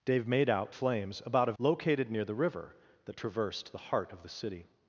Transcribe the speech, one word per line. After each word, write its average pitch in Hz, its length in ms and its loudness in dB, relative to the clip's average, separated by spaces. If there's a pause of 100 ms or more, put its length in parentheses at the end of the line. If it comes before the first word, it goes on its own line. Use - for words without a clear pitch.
Dave 123 240 2
made 127 220 4
out 104 260 2
flames 107 560 -2
about 123 240 4
a 110 100 0
located 139 520 2
near 110 140 0
the 107 100 -4
river 110 420 -2 (300)
that 104 100 -12
traversed 104 560 -4
the 101 60 -12
heart 101 340 -2
of 87 120 -16
the 87 60 -14
city. 92 360 -8 (240)